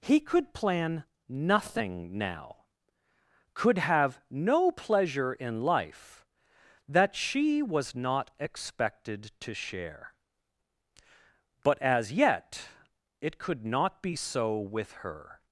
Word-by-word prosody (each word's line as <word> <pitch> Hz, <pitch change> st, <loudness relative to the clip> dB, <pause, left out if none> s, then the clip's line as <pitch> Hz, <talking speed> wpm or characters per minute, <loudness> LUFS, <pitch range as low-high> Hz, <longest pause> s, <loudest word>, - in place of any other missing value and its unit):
He 295 Hz, +3 st, +6 dB
could 310 Hz, +1 st, +1 dB
plan 165 Hz, -6 st, -1 dB, 0.3 s
nothing 115 Hz, -, 0 dB
now, 90 Hz, -9 st, -7 dB, 0.9 s
could 240 Hz, +1 st, +4 dB
have 145 Hz, -7 st, +3 dB
no 275 Hz, -, +3 dB
pleasure 165 Hz, -, +1 dB
in 120 Hz, -4 st, -6 dB
life -, -, -2 dB, 0.6 s
that 180 Hz, +7 st, +5 dB
she 295 Hz, +2 st, +2 dB
was 155 Hz, -, -2 dB
not 130 Hz, +2 st, -2 dB
expected 105 Hz, -1 st, -5 dB
to 115 Hz, -, -9 dB
share. 85 Hz, -7 st, -8 dB, 1.5 s
But 145 Hz, 0 st, +3 dB
as 125 Hz, -5 st, +2 dB
yet -, -, +3 dB, 0.6 s
it -, -, -4 dB
could 110 Hz, -, -5 dB
not 165 Hz, +12 st, 0 dB
be 180 Hz, -4 st, -4 dB
so 110 Hz, -6 st, -1 dB
with 105 Hz, +1 st, -5 dB
her. -, -, -13 dB
140 Hz, 110 wpm, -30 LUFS, -, 1.5 s, He